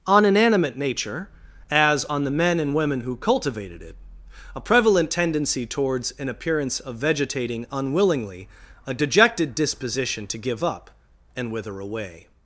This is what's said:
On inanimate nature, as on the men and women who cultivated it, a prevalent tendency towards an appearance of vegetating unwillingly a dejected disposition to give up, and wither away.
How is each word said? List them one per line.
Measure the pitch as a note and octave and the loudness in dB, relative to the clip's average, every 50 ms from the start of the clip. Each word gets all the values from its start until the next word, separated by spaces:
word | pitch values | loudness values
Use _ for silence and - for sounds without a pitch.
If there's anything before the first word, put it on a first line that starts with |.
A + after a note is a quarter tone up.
| _ | _
On | F#3+ G3 G#3 G#3 | 6 6 6 6
inanimate | G3+ G3 G3+ A3+ A#3 A3 F#3+ E3+ C#3 A#2 | 6 6 6 6 6 4 4 2 0 -2
nature, | C3 C#3+ C3+ A#2 - - G#2+ G#2+ D#3 G3 - - - - - - - - - | -4 -4 -2 -2 -4 -6 -6 -6 -8 -10 -12 -16 -20 -20 -20 -20 -20 -6 0
as | D3+ D3+ D3+ D3+ D3+ C#3 - | 2 4 4 4 4 2 0
on | - D3 C#3+ C#3+ | -2 -2 -2 0
the | C3+ | 0
men | C#3 D3+ E3+ F3 F3 E3+ | 0 2 2 2 2 0
and | D3+ C#3+ C#3+ | 0 0 0
women | D#3 D#3 D3 C#3 B2+ | 0 0 0 -2 -2
who | A#2 B2+ B2+ | -4 -6 -8
cultivated | A#2+ - G#3 B3+ C4 - D3 A2+ A2 G2+ F#2 E2+ E2 | -2 2 2 2 2 0 -4 -4 -4 -10 -10 -12 -14
it, | E2 E2 - - - - - - - - - - - - - | -14 -16 -16 -18 -18 -18 -18 -18 -20 -20 -20 -20 -18 -12 -12
a | C3+ | -12
prevalent | - - A3 B3 A3+ A3+ G3+ F3+ D#3+ - | 0 4 4 6 6 6 6 6 4 2
tendency | - F3 F3 E3+ D#3 D3+ D3 C3+ - C3+ A#2+ | 0 0 0 2 0 0 0 0 -2 -4 -4
towards | A2+ - D3 C#3 C3+ C3 B2+ A#2 - - - | -4 -2 -2 0 0 0 -2 -4 -6 -8 -6
an | C#3 | -8
appearance | C3+ A#2+ - - E3 D#3+ D3+ C#3+ C3 - - | -8 -8 -6 -4 -2 -2 0 0 -2 -4 -6
of | - C3+ A#2+ | -8 -10 -8
vegetating | A2+ C3 D#3 D#3+ C#3+ C#3+ - - C#3 B2 A#2 A#2+ A2+ A#2+ - | -2 0 0 2 0 0 -2 -2 -4 -4 -4 -4 -6 -8 -6
unwillingly | C3+ C3+ C3+ C3+ C#3 F3 G3+ F#3+ D#3+ C3+ A2 G2 F#2 F2+ F#2 - - - - - - - - | -4 -4 -2 -2 0 2 2 2 2 0 -2 -6 -10 -14 -16 -18 -20 -20 -20 -20 -20 -16 -8
a | - B2+ | -8 -2
dejected | A#2 D3+ C#3 A#2+ F#3+ A3+ A#3+ - F3 E3 C#3 A2+ | -2 -2 2 6 6 6 6 4 0 -2 -2 0
disposition | D3+ D#3 C#3 - - C3 A#2+ G#2+ C3 C3 - - A2+ G#2 | -2 -2 -2 -2 -6 -6 -4 -4 -4 -4 -4 -6 -8 -8
to | G2 - | -10 -10
give | A#2 G2+ C3 A#2+ G#2+ E3+ | -6 -4 -4 -2 -2 -2
up, | E3+ A2+ F2 - - _ _ _ _ _ _ _ _ _ | -2 -2 -4 -12 -20 _ _ _ _ _ _ _ _ _
and | C3 B2 A#2 | -6 -6 -4
wither | A2 A2+ G2 G#2+ G2 G2 | -4 -6 -6 -8 -10 -10
away. | G2 G2+ G#2+ A2 G#2 F#2 E2 D#2+ - _ _ _ _ | -8 -8 -6 -6 -8 -8 -12 -18 -20 _ _ _ _